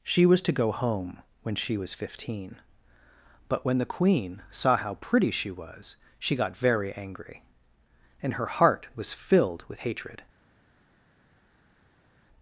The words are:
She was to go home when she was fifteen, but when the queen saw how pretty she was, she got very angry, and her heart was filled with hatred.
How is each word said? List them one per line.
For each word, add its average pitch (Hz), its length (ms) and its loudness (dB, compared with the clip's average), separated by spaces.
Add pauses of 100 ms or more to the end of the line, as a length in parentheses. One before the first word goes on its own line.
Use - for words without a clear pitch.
She - 220 4
was 180 180 6
to - 80 2
go 117 200 0
home 101 500 -4 (220)
when 107 120 -4
she 110 220 -4
was 95 180 -4
fifteen, - 680 -10 (880)
but - 160 -2
when 127 140 4
the 123 60 2
queen 120 640 2
saw 127 280 2
how 101 180 -4
pretty 214 340 2
she 101 220 -4
was, 87 460 -12 (220)
she - 180 -2
got 98 180 -2
very 107 380 2
angry, 98 500 -12 (800)
and 131 120 -2
her 117 100 -4
heart - 500 2
was - 180 -4
filled 104 540 2
with - 140 -12
hatred. - 420 -8 (2250)